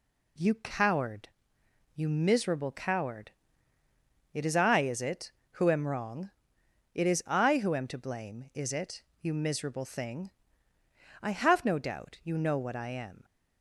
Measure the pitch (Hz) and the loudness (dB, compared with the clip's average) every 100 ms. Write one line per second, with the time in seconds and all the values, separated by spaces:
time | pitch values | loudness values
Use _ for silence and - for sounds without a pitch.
0 | _ _ _ - 185 220 - - 208 165 | _ _ _ 0 0 0 -6 0 2 2
1 | 120 104 - _ _ _ _ _ _ - | 0 -6 -16 _ _ _ _ _ _ -4
2 | 156 151 170 233 190 160 139 - - 185 | 0 2 4 4 2 -2 -2 -4 -2 0
3 | 139 110 107 _ _ _ _ _ _ _ | -2 -6 -16 _ _ _ _ _ _ _
4 | _ _ _ 151 156 165 190 208 139 120 | _ _ _ -4 0 4 6 4 2 -2
5 | 123 180 - _ _ - 175 151 147 135 | -4 -4 -10 _ _ 2 4 4 0 -2
6 | 113 123 190 _ _ _ _ _ _ - | -4 -8 -12 _ _ _ _ _ _ 0
7 | 175 170 - 165 240 294 196 147 127 135 | 2 2 0 2 4 4 2 0 -2 -6
8 | 131 117 107 110 135 - 135 139 185 - | -6 -8 -8 -12 -12 -6 -4 -4 -6 -12
9 | _ _ 165 156 156 143 147 127 131 - | _ _ -4 0 0 -2 -4 -6 -8 -6
10 | 117 131 190 _ _ _ _ _ _ _ | -6 -8 -10 _ _ _ _ _ _ _
11 | - - 208 190 285 349 240 156 135 82 | -20 -8 -6 2 4 4 4 0 -2 -8
12 | - - 165 160 160 143 123 120 120 127 | -12 -12 -4 0 2 0 -2 -6 -6 -8
13 | 110 - - _ _ _ | -10 -14 -20 _ _ _